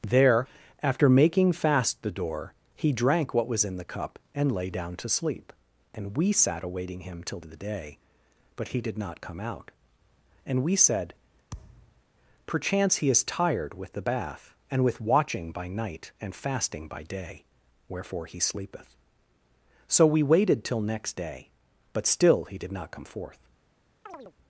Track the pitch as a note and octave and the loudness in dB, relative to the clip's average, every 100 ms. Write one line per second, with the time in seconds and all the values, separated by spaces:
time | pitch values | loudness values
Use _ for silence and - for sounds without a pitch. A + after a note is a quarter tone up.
0 | G#2 B2 C3+ A#2 C3+ - - _ C#3 C3 | 4 6 6 4 0 -14 -20 _ -2 4
1 | C#3 B2+ D#3+ F#3+ F#3 E3 D#3 C#3+ A#2 - | 6 8 6 6 2 4 2 2 0 -4
2 | A2 F#2 E2+ D2+ G2 _ _ - D3+ A2+ | -6 -4 -4 -4 -8 _ _ -2 -2 2
3 | B2 E3+ C#3 A#2 B2 A2 G2+ F2+ F2 G#2 | 2 2 2 -2 0 -2 -2 -4 -8 -8
4 | - - _ C#3 C#3+ G2 F#2 F#2 F2 F2+ | -8 -10 _ -2 0 0 -4 -4 -6 -8
5 | A2+ - E3 A#2 - - _ _ _ - | -4 -2 -2 -4 -12 -20 _ _ _ -10
6 | G2+ G#2+ F#3+ - - E2 F2+ F2+ F2+ F2+ | -6 0 2 4 2 0 -6 -6 -6 -8
7 | F2 E2+ F2 F#2+ E2 D#2+ G2+ G2+ D2+ D2+ | -10 -10 -10 -10 -12 -10 -6 -6 -8 -16
8 | _ _ _ _ _ - A#2 B2+ A2+ G#2 | _ _ _ _ _ -10 -4 -4 -4 -4
9 | G2 - - F2 A2+ D#2 - _ _ _ | -6 -8 -10 -8 -8 -8 -14 _ _ _
10 | _ _ _ _ - C3 C#3+ G3 - G#2+ | _ _ _ _ -2 0 2 4 4 4
11 | E2+ - _ _ _ - - - - _ | -2 -12 _ _ _ -14 -14 -20 -20 _
12 | _ _ _ _ - D3+ - G3 G3 - | _ _ _ _ -4 -2 2 2 4 2
13 | C#3+ A#2+ - - F3 G#2+ D2 E2 F#2+ - | 4 2 0 0 0 0 -4 -8 -8 -4
14 | F#2 B2 D#2+ C#2 - _ _ C3 B2+ - | -2 -2 -4 -10 -18 _ _ 2 2 2
15 | A2 C3+ D3 G2 E2 E2+ F2+ G2 A2 D#2+ | 2 2 2 -6 -6 -8 -6 -4 -6 -8
16 | - _ G2+ - C#3 C3 - D#2 D#2 - | -16 _ -10 -6 -4 -4 -4 -6 -10 -12
17 | - G2 E2+ - _ _ _ _ _ F2+ | -8 -8 -8 -14 _ _ _ _ _ -10
18 | - F2 D#2+ F2 - - G2 - - _ | -6 -8 -8 -4 -4 -4 -10 -14 -20 _
19 | _ _ _ _ _ _ _ _ _ - | _ _ _ _ _ _ _ _ _ 6
20 | D#3+ D#3 C#3+ E3 G3 B2 - A#2 G#2 A2 | 6 6 6 4 6 2 2 -2 0 -4
21 | - - E2 C2 - _ _ _ _ G#2+ | -6 -8 -8 -8 -16 _ _ _ _ -4
22 | - - F3 G#2 D#2 F#2+ F2+ F#2+ D#2+ - | -2 4 6 6 0 -8 -6 -8 -8 -12
23 | - G#2 E2+ - _ _ _ _ _ _ | -12 -10 -12 -14 _ _ _ _ _ _
24 | G4+ E4 G#3+ _ | -18 -18 -18 _